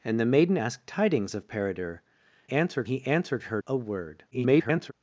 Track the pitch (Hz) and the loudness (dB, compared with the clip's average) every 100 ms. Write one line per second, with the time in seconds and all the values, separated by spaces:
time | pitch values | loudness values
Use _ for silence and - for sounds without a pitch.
0 | 117 113 117 135 175 185 117 - - - | 0 2 4 4 4 2 -2 -6 -8 0
1 | 214 143 98 104 - 107 101 90 87 85 | 2 2 -2 -6 -6 -2 -2 -2 -6 -8
2 | _ _ _ _ - 135 175 - 117 131 | _ _ _ _ -4 0 0 -2 -4 -4
3 | 131 139 - 123 - 107 - 135 110 98 | 0 0 0 -6 -2 -6 -2 -4 -2 -6
4 | 82 80 _ 123 123 147 120 160 - - | -6 -14 _ -2 4 4 4 -2 -4 -16